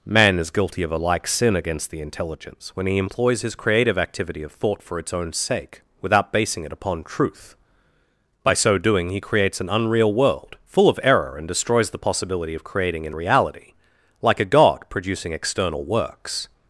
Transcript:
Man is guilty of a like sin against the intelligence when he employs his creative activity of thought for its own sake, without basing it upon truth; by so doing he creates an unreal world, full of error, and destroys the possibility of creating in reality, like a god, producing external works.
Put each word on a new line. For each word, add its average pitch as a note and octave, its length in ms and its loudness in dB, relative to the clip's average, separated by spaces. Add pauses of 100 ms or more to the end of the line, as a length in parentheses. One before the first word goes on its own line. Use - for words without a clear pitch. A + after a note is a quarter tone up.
Man G2+ 340 6
is E2 100 -2
guilty F#2+ 320 -2
of D#2+ 100 -2
a D#2+ 60 -2
like E2+ 300 0
sin A#2 280 2
against E2 360 -4
the D#2+ 100 -10
intelligence D2+ 720 -10
when F#2+ 140 -4
he F#2+ 100 0
employs A#2 460 0
his A#2 100 -6
creative A2 460 0
activity E2 420 -6
of D2+ 100 -10
thought G#2 300 -4
for - 160 -8
its E2 160 -8
own F2 180 -4
sake, - 520 -6 (180)
without G3 320 2
basing G#2 300 -2
it D2+ 100 -12
upon E2+ 300 -6
truth; - 520 -6 (880)
by - 140 2
so G2+ 240 2
doing F#2 320 0
he G2 100 -6
creates G2 400 -2
an F2+ 80 -6
unreal A2 420 2
world, G#2 460 0 (120)
full F#3+ 200 4
of - 140 2
error, G2+ 340 2
and D#2+ 120 -10
destroys A2+ 420 0
the - 80 -10
possibility F2+ 560 -4
of D#2 80 -8
creating F2 440 -4
in D#2 100 -8
reality, F2 580 0 (500)
like A2+ 200 2
a G2+ 40 2
god, G2+ 440 6
producing F#2 420 -4
external D#2 540 -4
works. - 640 -4 (200)